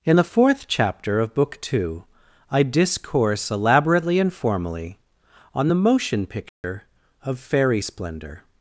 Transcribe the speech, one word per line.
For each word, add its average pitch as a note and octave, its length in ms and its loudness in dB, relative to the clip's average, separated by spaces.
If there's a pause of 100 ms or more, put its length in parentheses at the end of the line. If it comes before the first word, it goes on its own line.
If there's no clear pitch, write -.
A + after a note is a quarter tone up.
In E3 140 4
the F3+ 80 6
fourth C4 420 2
chapter G#2 540 -2
of A2+ 140 -2
book - 260 -2
two E2+ 460 -4 (440)
I C#3 140 2
discourse B2+ 880 -2
elaborately D3+ 640 2
and F#3+ 140 0
formally F2 680 -4 (560)
on C#3+ 180 0
The E3+ 40 2
Motion F#3 540 0
Picture - 560 -12 (400)
of C3 160 -6
Fairy C3 420 0
Splendor. D#2 640 -12 (160)